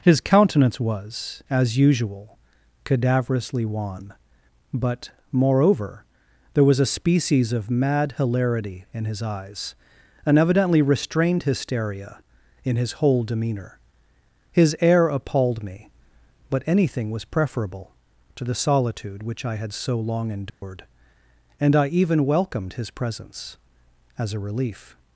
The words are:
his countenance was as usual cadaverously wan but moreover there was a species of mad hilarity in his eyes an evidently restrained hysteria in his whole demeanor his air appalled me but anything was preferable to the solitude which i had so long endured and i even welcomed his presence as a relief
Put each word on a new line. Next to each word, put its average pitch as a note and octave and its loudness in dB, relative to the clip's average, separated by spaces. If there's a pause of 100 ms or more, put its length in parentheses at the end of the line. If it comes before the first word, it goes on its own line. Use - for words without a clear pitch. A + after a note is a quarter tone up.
his E3 6
countenance D#3+ 4
was A2 -6
as B2+ 0
usual A#2 2 (460)
cadaverously B2+ 0
wan G2+ -6 (580)
but B2 -4 (200)
moreover C3 2 (500)
there C#3+ 6
was C#3 6
a C3+ 2
species C#3 0
of A2 -4
mad C#3 0
hilarity A#2 -2
in A2 -4
his A2 -6
eyes G#2 -10 (500)
an D3 4
evidently F3 2
restrained D#3+ 0
hysteria A2 -6 (460)
in B2 -2
his A#2+ -4
whole C3+ 2
demeanor A2+ -6 (760)
his E3 4
air E3+ 6
appalled C3 -2
me G#2 -14 (580)
but C3+ -2
anything D#3 0
was A2 -8
preferable G#2 -4 (460)
to - -10
the A#2+ -4
solitude A#2 -2
which A2+ -8
i A2+ -4
had G#2+ -8
so A#2+ -4
long A2+ -4
endured G2 -10 (760)
and C#3+ 4
i C#3+ 2
even D#3+ 0
welcomed C3+ -2
his A#2 -8
presence - -10 (640)
as G#2+ -4
a A2 -6
relief G#2 -8 (180)